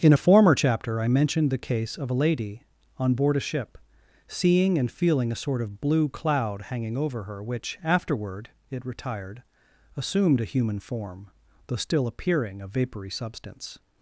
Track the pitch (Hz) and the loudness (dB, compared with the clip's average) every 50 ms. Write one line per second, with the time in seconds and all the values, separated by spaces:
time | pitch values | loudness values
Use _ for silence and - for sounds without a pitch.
0 | - 156 147 135 - 175 190 214 214 185 135 - - 135 117 110 - 117 113 113 | 8 8 6 8 8 8 8 10 8 8 6 6 4 2 0 0 -2 -4 -2 0
1 | 113 120 123 139 151 147 - 165 156 139 131 127 - - 127 113 113 - - - | 0 2 4 4 2 2 2 0 0 0 0 -4 -2 -2 -2 -2 -2 -4 -6 -8
2 | 143 120 127 127 147 160 165 120 110 104 101 110 _ _ _ _ _ _ _ - | -4 -2 0 0 2 0 0 -2 -4 -8 -10 -14 _ _ _ _ _ _ _ -2
3 | 131 127 123 117 139 147 143 139 - - - 143 113 _ _ - - _ _ _ | 0 0 2 2 2 2 2 0 -2 -2 -4 -6 -6 _ _ -20 -20 _ _ _
4 | _ _ _ _ _ _ - - - 175 175 180 185 190 185 151 127 117 - - | _ _ _ _ _ _ -8 0 2 4 4 4 4 4 2 2 0 -2 -2 0
5 | 175 170 160 131 123 117 117 - - 147 135 120 117 104 101 - - 143 156 160 | 0 2 2 2 2 0 -4 -4 -4 -4 -2 -2 -4 -6 -8 -4 -2 0 2 2
6 | 156 143 - - - 160 147 135 117 107 101 98 101 - 131 120 113 110 113 131 | 0 0 -4 -4 -2 0 0 0 0 -2 -4 -8 -8 -8 -6 -6 -4 -4 -2 -2
7 | 156 151 127 113 95 98 104 98 104 113 123 117 - - - - 175 160 175 175 | -4 -4 -4 -6 -8 -8 -10 -10 -6 -6 -6 -6 -6 -10 -12 -8 -2 0 0 0
8 | - - 147 110 104 98 92 98 120 - _ _ _ _ 131 127 - 127 123 - | 0 -2 -4 -2 -2 -8 -8 -10 -12 -16 _ _ _ _ -10 -8 -8 -10 -10 -8
9 | - 135 113 101 95 92 104 123 _ _ _ _ _ _ _ _ _ _ - 143 | -8 -8 -8 -6 -8 -10 -14 -16 _ _ _ _ _ _ _ _ _ _ -10 -8
10 | 131 - - 196 202 175 143 117 113 95 - 131 117 110 104 101 - - 123 113 | -8 -2 0 2 4 4 4 2 2 0 0 0 0 0 -2 -6 -6 -8 -8 -8
11 | 104 98 90 95 101 98 _ _ _ _ _ _ _ - 123 - - _ 170 151 | -8 -10 -12 -16 -18 -20 _ _ _ _ _ _ _ -8 -6 -6 -4 _ 0 0
12 | 127 117 - - - 180 175 151 117 101 95 101 98 95 104 131 127 127 - 107 | 0 0 -4 -4 -2 0 0 0 0 -2 -6 -10 -12 -6 -2 -2 -2 -2 -4 -12
13 | 95 95 - - 123 110 113 - - 101 95 - - - - - _ _ _ _ | -10 -10 -10 -8 -10 -10 -10 -12 -16 -16 -16 -14 -16 -16 -16 -20 _ _ _ _